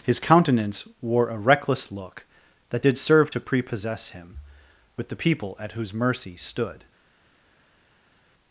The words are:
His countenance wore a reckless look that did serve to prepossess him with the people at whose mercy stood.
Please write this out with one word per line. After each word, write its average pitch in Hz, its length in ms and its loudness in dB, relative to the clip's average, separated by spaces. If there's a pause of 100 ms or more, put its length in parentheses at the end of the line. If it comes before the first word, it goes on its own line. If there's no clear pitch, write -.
His 120 160 0
countenance 123 640 4 (160)
wore 120 280 0
a 113 80 -8
reckless 131 540 2
look 95 340 -14 (460)
that 117 120 -4
did 139 160 4
serve 156 340 4
to 120 100 -6
prepossess 113 720 -4
him 87 260 -20 (600)
with 117 120 -8
the 104 80 -8
people 107 440 -4
at 107 140 -12
whose 107 200 -8
mercy 113 440 -2
stood. - 480 -8 (1700)